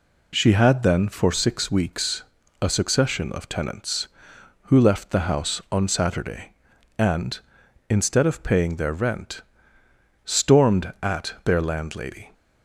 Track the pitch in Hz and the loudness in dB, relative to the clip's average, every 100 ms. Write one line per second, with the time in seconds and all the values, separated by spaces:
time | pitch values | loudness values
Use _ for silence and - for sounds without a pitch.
0 | _ _ _ - 123 101 120 131 110 87 | _ _ _ 2 4 6 4 4 2 2
1 | 101 - 92 - 120 - - 98 85 - | 0 0 0 0 -4 -4 -2 -2 -2 -4
2 | - - - _ _ _ 90 - 92 - | -6 -6 -12 _ _ _ -4 -2 0 0
3 | 131 - 76 - - - 71 - - - | 0 -2 -6 -8 -8 -6 -6 -8 -8 -8
4 | - _ - - - _ - 135 117 98 | -8 _ -20 -20 -20 _ 2 6 6 2
5 | - 101 82 73 76 - - 98 95 - | -2 -2 0 -2 -4 -10 -4 -2 0 0
6 | 87 - - 50 - _ _ _ _ - | -2 -2 -8 -12 -16 _ _ _ _ -2
7 | 107 82 - - _ _ _ _ _ 104 | 0 0 -4 -10 _ _ _ _ _ 0
8 | - 127 160 - - 95 85 82 78 80 | 2 2 0 -2 0 0 0 -2 -4 -4
9 | 120 - - - _ _ _ _ _ _ | -6 -6 -12 -16 _ _ _ _ _ _
10 | _ _ - - - 139 131 95 85 - | _ _ -6 -4 6 6 6 2 -2 -6
11 | 101 80 - - - 85 80 78 78 - | -6 -6 -8 -6 0 0 0 -6 -8 -10
12 | 65 - - _ _ _ | -12 -12 -20 _ _ _